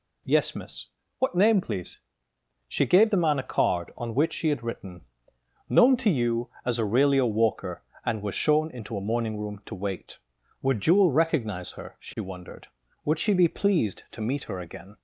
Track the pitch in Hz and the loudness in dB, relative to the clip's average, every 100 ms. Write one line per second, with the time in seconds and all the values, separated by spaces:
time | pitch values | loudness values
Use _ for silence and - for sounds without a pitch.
0 | _ _ - 147 - - 92 - - _ | _ _ 0 2 2 -6 -8 -10 -10 _
1 | _ _ 254 175 214 214 - 98 90 - | _ _ -2 2 4 2 0 -4 -4 -12
2 | _ _ _ _ _ _ _ - 131 180 | _ _ _ _ _ _ _ -2 4 6
3 | 214 196 165 143 - - 117 87 87 - | 6 4 2 0 -2 0 2 0 -4 -6
4 | 120 113 160 - 156 147 117 - 95 87 | -2 0 0 0 -2 0 -4 -6 -10 -12
5 | - _ _ _ _ _ _ 131 254 262 | -16 _ _ _ _ _ _ 4 4 4
6 | 220 139 120 117 120 - - 120 104 117 | 2 2 2 0 -4 -6 -4 -2 0 2
7 | 143 135 123 107 113 - 92 87 _ - | 4 2 2 2 0 0 -8 -10 _ -6
8 | - 110 101 92 - 151 156 127 110 107 | -4 -2 -2 -2 2 2 0 -8 -6 -4
9 | 101 117 113 107 104 101 - 92 98 95 | 0 0 0 -4 -6 -6 -8 -4 -4 -4
10 | - - _ _ _ _ 135 117 156 196 | -10 -18 _ _ _ _ -2 0 2 4
11 | 185 131 165 143 107 92 90 - - _ | 4 4 2 0 -2 -6 -6 -8 -12 _
12 | - - 95 92 90 87 - _ _ _ | -10 -8 -6 -8 -10 -14 -16 _ _ _
13 | 147 156 - 185 170 - 202 185 110 - | -4 0 0 4 2 2 2 2 0 -4
14 | - - 110 139 - 95 85 - 92 101 | -12 -6 -2 -2 -4 -6 -6 -10 -12 -16